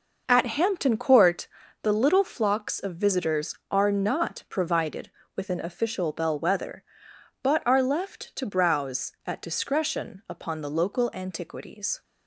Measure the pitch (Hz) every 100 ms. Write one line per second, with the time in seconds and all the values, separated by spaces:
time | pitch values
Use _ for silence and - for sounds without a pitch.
0 | _ _ - 247 233 - 381 381 269 220
1 | - 254 180 170 - - - _ 214 214
2 | 269 370 381 - 208 214 - - 196 170
3 | 202 185 165 156 151 - _ 196 202 202
4 | 196 294 240 - - - 165 170 160 -
5 | - _ _ - 190 180 170 - 226 -
6 | 165 151 165 147 160 190 - - _ -
7 | - - - _ 262 302 - 269 254 302
8 | 392 - - - 220 185 175 151 135 127
9 | - _ - 165 - - - 294 311 -
10 | 120 190 - - - 156 147 156 185 254
11 | 240 190 185 - 165 127 - - 202 -
12 | _ _